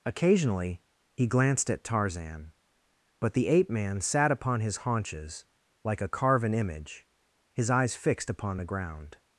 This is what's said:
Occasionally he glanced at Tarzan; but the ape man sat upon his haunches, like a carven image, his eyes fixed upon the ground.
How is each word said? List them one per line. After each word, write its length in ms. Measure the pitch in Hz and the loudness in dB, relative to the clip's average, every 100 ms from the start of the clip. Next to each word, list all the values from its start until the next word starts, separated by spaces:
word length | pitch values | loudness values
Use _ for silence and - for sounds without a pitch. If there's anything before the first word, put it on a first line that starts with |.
Occasionally 760 | - - 170 196 139 95 90 87 _ _ _ | -6 0 4 6 4 0 -2 -6 _ _ _
he 120 | - 120 | -2 2
glanced 420 | 123 135 135 - | 4 4 2 0
at 140 | - | -4
Tarzan; 680 | - 113 101 85 80 78 80 _ _ _ _ _ _ _ | -2 0 0 -2 -10 -12 -14 _ _ _ _ _ _ _
but 140 | 117 | 0
the 140 | 127 98 | 0 4
ape 220 | 165 180 | 4 4
man 320 | 110 101 98 | -2 -2 -2
sat 300 | - 147 147 | 0 2 2
upon 280 | 135 131 120 | 2 0 0
his 180 | 107 101 | -2 -2
haunches, 680 | 123 113 98 78 78 - _ _ _ _ | -2 -2 -4 -10 -12 -14 _ _ _ _
like 180 | 110 107 | -6 -4
a 80 | 98 | -4
carven 460 | - 131 131 113 | 0 2 4 2
image, 500 | 110 101 78 78 - _ _ _ _ _ | 0 -2 -4 -12 -16 _ _ _ _ _
his 160 | - 117 | -4 2
eyes 260 | 127 123 | 2 2
fixed 340 | - 156 123 - | 0 0 0 -4
upon 280 | 98 104 92 | -4 -4 -4
the 100 | 87 | -4
ground. 520 | 95 87 78 76 - _ | -6 -6 -10 -14 -18 _